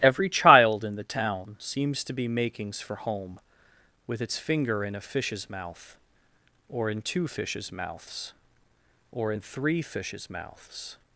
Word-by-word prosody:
Every 135 +9 +6
child 110 - +10
in 105 -1 -5
the 105 - -8
town 105 -1 -4
seems 140 0 -3
to - - -7
be 130 -2 -3
makings 115 -3 -3
for 105 - -8
home 100 -4 -7 0.7
with 120 -1 -5
its 120 - -3
finger 135 -10 -1
in 100 0 -6
a 100 - -9
fish's 110 -4 -4
mouth, 95 -4 -12 0.7
or 115 -2 -3
in 110 0 -5
two 175 +5 -2
fishes' 145 - -6
mouths, - - -9 0.8
or 110 -3 -3
in 105 0 -4
three 155 +8 -2
fishes' 155 - -8
mouths. - - -12
110 Hz, 150 wpm, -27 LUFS, 105-130 Hz, 0.8 s, child